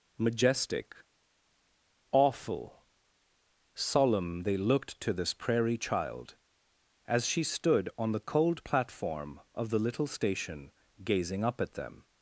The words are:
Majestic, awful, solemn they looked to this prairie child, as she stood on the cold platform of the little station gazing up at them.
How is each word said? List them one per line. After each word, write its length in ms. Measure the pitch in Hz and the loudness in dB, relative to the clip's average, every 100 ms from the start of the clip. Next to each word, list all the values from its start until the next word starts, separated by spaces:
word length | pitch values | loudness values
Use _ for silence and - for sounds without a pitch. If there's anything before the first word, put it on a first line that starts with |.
| _ - | _ -2
Majestic, 760 | 113 113 123 135 - - - - - _ _ _ _ _ _ _ _ _ _ | 0 4 4 4 -2 -4 -6 -20 -20 _ _ _ _ _ _ _ _ _ _
awful, 760 | 135 139 131 - 80 58 - _ _ _ _ _ _ _ _ _ | 4 4 2 -6 -6 -8 -16 _ _ _ _ _ _ _ _ _
solemn 680 | - - 147 135 104 87 85 | -6 0 4 4 4 0 -2
they 140 | 92 98 | -2 0
looked 440 | 101 135 - - | 2 2 0 -6
to 120 | - | -2
this 220 | 90 87 | -2 -2
prairie 440 | - - 117 117 117 | -4 0 2 2 -2
child, 580 | - 98 73 60 62 - _ _ _ _ _ _ - | -2 -2 -2 -8 -14 -20 _ _ _ _ _ _ 0
as 200 | 120 - | 0 2
she 160 | - | -2
stood 480 | 156 - 170 127 90 - | -2 0 2 2 2 -4
on 160 | 110 | -2
the 80 | 107 | -2
cold 440 | - 151 170 165 | 0 2 2 0
platform 760 | - 139 123 - 92 76 73 69 - | 0 0 0 -6 -6 -4 -8 -12 -12
of 160 | - 113 | -6 0
the 80 | 110 | 0
little 280 | 113 - 147 | 0 -2 -6
station 680 | - 107 95 - 76 69 _ _ _ | -2 -2 -2 -6 -10 -14 _ _ _
gazing 420 | 98 98 85 95 | 0 0 0 -2
up 160 | 117 - | -2 -2
at 140 | 92 | -6
them. 300 | - 62 50 _ _ | -4 -10 -12 _ _